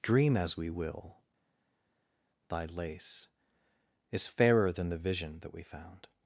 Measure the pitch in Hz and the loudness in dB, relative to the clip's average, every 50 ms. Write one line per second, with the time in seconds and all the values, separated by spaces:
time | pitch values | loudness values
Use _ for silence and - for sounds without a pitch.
0 | - - 113 131 147 151 131 101 87 82 - - 82 82 85 87 82 78 - - | 2 4 4 6 6 6 4 4 2 0 -2 -4 -4 -4 -4 -4 -4 -4 -6 -8
1 | 87 87 - _ _ _ _ _ _ _ _ _ _ _ _ _ _ _ _ _ | -12 -16 -20 _ _ _ _ _ _ _ _ _ _ _ _ _ _ _ _ _
2 | _ _ _ _ _ _ _ _ _ _ 82 82 85 82 82 87 85 80 78 - | _ _ _ _ _ _ _ _ _ _ -4 -4 -4 -6 -6 -6 -6 -6 -8 -10
3 | - - - - - - _ _ _ _ _ _ _ _ _ _ _ _ _ _ | -12 -10 -8 -10 -10 -10 _ _ _ _ _ _ _ _ _ _ _ _ _ _
4 | _ _ - 101 - - - - 120 120 120 113 101 92 87 - 87 87 85 80 | _ _ -6 -4 -4 -6 2 4 6 8 8 6 6 4 2 0 -2 -2 -4 -2
5 | 80 95 92 87 85 78 78 82 80 80 80 85 85 - - 78 82 85 90 90 | -2 -2 -2 -2 -4 -8 -10 -12 -14 -14 -14 -14 -16 -14 -16 -16 -16 -16 -18 -20
6 | - _ _ _ _ | -20 _ _ _ _